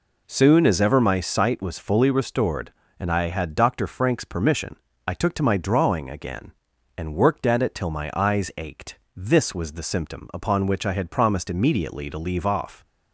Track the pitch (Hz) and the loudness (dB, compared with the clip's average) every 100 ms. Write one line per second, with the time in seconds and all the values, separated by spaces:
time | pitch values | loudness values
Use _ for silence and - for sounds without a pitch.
0 | _ _ _ - 135 160 151 90 104 131 | _ _ _ 4 6 8 6 4 4 4
1 | 107 95 - - 104 - 95 - - 107 | 4 2 -2 0 0 0 -6 -8 0 2
2 | 135 131 123 - 98 71 60 _ _ _ | 4 2 -2 -2 0 -2 -8 _ _ _
3 | 87 85 85 95 87 80 120 - 90 - | -2 0 0 -2 -4 2 0 2 -6 -2
4 | 127 120 - 175 170 143 - - _ _ | -2 -2 -4 0 0 0 -4 -14 _ _
5 | - 90 175 - 135 101 92 120 156 85 | -8 -2 -2 0 0 0 2 2 2 0
6 | 67 73 69 58 - _ _ _ _ - | -4 -10 -10 -10 -12 _ _ _ _ -10
7 | 80 76 139 - 123 120 127 - 87 76 | -6 2 2 2 0 0 0 -2 -4 -4
8 | 76 - 101 104 90 - 78 - - - | -6 -2 0 0 -2 -8 -12 -12 -18 -18
9 | _ - 95 160 - 92 78 78 - 92 | _ -12 2 2 2 -6 -6 -6 -4 -4
10 | 78 - - 90 - 98 98 98 104 98 | -4 -10 -12 -8 -2 0 0 -2 -2 -4
11 | 87 - 113 95 - 87 131 127 76 69 | -4 0 2 0 -2 0 2 0 -2 -6
12 | 71 80 85 90 101 98 62 - _ _ | -8 -6 -4 -2 0 -2 -4 -14 _ _
13 | _ | _